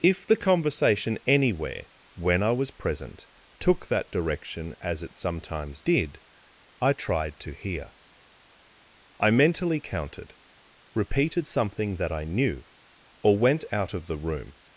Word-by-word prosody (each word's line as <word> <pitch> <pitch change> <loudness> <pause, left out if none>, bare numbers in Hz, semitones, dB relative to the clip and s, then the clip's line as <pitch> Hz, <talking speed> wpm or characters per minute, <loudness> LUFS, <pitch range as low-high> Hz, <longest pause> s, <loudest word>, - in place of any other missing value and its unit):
If 190 +2 +4
the 220 - +6
conversation 150 - +2
anywhere, 130 - +2 0.2
when 90 +1 +2
I 110 +3 +3
was 135 +2 -1
present, - - -6 0.3
took - - +2
that - - -1
direction, 85 0 -4
as 85 -2 -3
it - - -11
sometimes 80 -4 -5
did, 75 -3 +1 0.6
I - - +4
tried 80 -2 -2
to - - -6
hear: - - -7 1.2
I 110 - +5
mentally 155 +6 +4
counted, 75 - -7 0.6
repeated 150 +3 +1
something 105 -3 0
that 80 - -2
I 75 -1 -4
knew, 90 - 0 0.6
or 105 -1 +6
went 130 +8 +4
out 100 -2 -1
of 90 -3 -6
the 80 - -4
room. 75 -2 -6
105 Hz, 135 wpm, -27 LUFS, -, 1.2 s, the